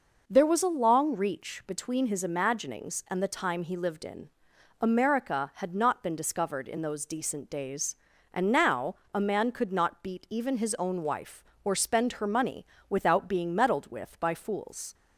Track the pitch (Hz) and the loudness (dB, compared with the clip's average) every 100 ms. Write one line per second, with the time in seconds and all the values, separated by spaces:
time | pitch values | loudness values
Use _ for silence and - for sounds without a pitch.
0 | _ _ _ 208 302 330 370 311 226 247 | _ _ _ 6 6 4 2 4 6 6
1 | 302 202 202 165 - - - 185 - 254 | 4 0 -2 -4 -10 -14 -10 -8 -2 0
2 | 254 196 180 175 202 233 143 110 - - | 0 0 -2 0 0 0 -6 -8 -8 -10
3 | - 185 190 - 185 175 165 180 175 160 | -4 -2 -2 -2 -4 -4 -4 -2 -4 -4
4 | - 92 - _ _ _ _ _ 226 226 | -12 -12 -16 _ _ _ _ _ 2 4
5 | 269 277 - 143 139 - 190 190 240 - | 4 2 0 -4 -4 -6 -6 2 2 2
6 | 180 160 160 - 165 139 - - 156 151 | -4 -4 -4 -2 -2 -4 -6 -6 -4 -4
7 | - 160 156 147 - 147 131 143 - - | -6 -6 -4 -6 -8 -8 -6 -6 -6 -8
8 | _ _ _ - 190 269 320 127 139 - | _ _ _ 0 4 4 4 2 -2 -8
9 | _ 202 202 202 240 240 214 185 170 - | _ -2 0 2 0 -2 -2 2 0 -2
10 | 190 185 - 220 247 254 220 - 180 185 | -10 -10 -6 -4 -2 -2 -2 -2 -2 -2
11 | 151 117 73 - _ _ 202 190 - 226 | -2 -4 -8 -20 _ _ -2 0 2 2
12 | 247 - 208 226 262 - - _ _ 196 | 2 -2 0 0 0 -4 -16 _ _ 0
13 | 175 170 - 185 175 175 254 147 - 117 | 4 2 2 -2 0 2 2 2 -2 -12
14 | - - 165 165 - 180 - - - - | -12 -4 -2 -2 -4 -6 -6 -12 -14 -16
15 | _ | _